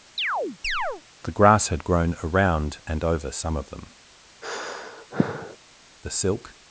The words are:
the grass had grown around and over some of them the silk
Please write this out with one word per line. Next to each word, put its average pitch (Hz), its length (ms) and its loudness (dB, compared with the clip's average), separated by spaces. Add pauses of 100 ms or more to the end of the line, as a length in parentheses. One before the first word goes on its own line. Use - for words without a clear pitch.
(1200)
the - 80 -2
grass 104 380 6
had 73 160 -2
grown 85 360 2
around 82 640 2
and 78 180 -2
over 78 260 0
some 80 260 -4
of 69 120 -6
them - 240 -16 (2000)
the - 100 -10
silk - 440 -4 (160)